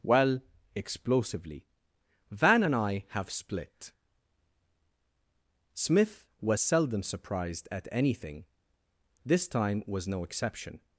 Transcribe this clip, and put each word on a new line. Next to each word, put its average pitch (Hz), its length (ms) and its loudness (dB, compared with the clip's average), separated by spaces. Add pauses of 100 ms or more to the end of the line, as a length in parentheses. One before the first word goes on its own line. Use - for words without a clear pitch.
"Well," 131 380 4 (340)
explosively, - 920 -2 (640)
"Van 190 320 6
and 160 120 2
I 101 360 0
have 98 200 -4
split!" - 600 -10 (1800)
Smith 208 520 2 (140)
was 107 220 0
seldom 139 440 0
surprised 90 720 -6
at 95 220 -8
anything. 90 520 -2 (800)
This 170 220 0
time 104 400 0
was 95 200 -4
no 92 180 -2
exception. - 560 -8 (180)